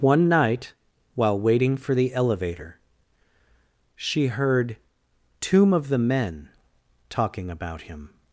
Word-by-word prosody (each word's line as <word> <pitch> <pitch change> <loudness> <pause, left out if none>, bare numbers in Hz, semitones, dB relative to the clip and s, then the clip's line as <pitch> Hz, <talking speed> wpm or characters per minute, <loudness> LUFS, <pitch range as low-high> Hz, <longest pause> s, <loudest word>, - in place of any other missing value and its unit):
One 145 +5 +5
night, 145 -8 +2 0.4
while 105 -3 +1
waiting 120 +5 +2
for 135 0 -3
the 125 0 +1
elevator, 100 -9 -3 1.2
she 150 - -1
heard 125 -3 0 0.6
tomb 195 +1 +5
of 155 -6 0
the 135 -2 +1
men 115 - -2 0.6
talking 90 -1 -4
about 85 -2 -10
him. 75 -3 -16
125 Hz, 115 wpm, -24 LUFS, 95-135 Hz, 1.2 s, One